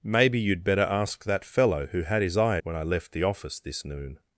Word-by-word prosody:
"Maybe 120 +3 +4
you'd 100 -5 0
better 100 0 +3
ask 100 +1 -1
that - - -1
fellow 70 -2 +2
who 90 +6 -4
had 110 +4 0
his 90 -1 -2
eye 110 -2 +3
when 85 0 -7
I 80 - -5
left 85 +1 -3
the - - -3
office 100 +1 -3
this - - -8
noon." 70 -2 -11
100 Hz, 235 wpm, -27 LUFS, 85-105 Hz, -, Maybe